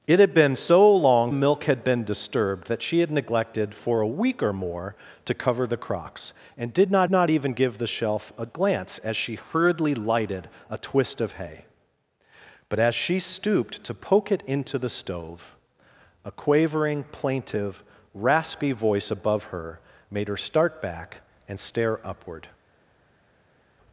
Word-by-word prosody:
It 170 +5 +6
had 200 - +8
been 145 -5 +6
so 190 +9 +7
long 125 -8 +5
milk 145 +1 +2
had 135 -7 +1
been 125 -3 +1
disturbed 100 -2 -2
that 115 - -3
she 170 - +1
had 170 -2 +1
neglected 115 -6 -2
for 115 0 -1
a 105 - 0
week 245 - -1
or 105 - +1
more 95 +1 -7 0.3
to - - -1
cover 125 0 -1
the 120 -1 -3
crocks, - - -8 0.2
and 120 0 -6
did 195 +1 +4
not 190 -2 +4
not 180 -4 +4
even 140 -4 +1
give 125 -3 0
the 115 - -3
shelf 105 0 -3
a 115 - -6
glance 185 - -2
as 110 0 -4
she 110 0 -2
hurriedly 165 +1 +1
lighted 110 -6 -2 0.2
a - - -7
twist - - -1
of - - -3
hay; - - -13 1.0
but 105 - -2
as 120 +1 +3
she 180 +8 0
stooped 185 +3 -2
to - - -8
poke 205 +2 +1
it 195 - 0
into 135 0 -3
the 125 0 -4
stove, 85 -6 -9 0.7
a - - -12
quavering, 150 -1 +1
plaintive, 115 -8 -5 0.3
raspy 145 +6 +1
voice 110 -4 -1
above 105 +1 -1
her 85 -4 -11 0.3
made 105 0 -5
her 100 - -4
start 155 +3 0
back 85 -3 -9 0.3
and 100 0 -9
stare 110 +2 -2
upward. - - -13
120 Hz, 160 wpm, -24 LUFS, 105-155 Hz, 1.0 s, had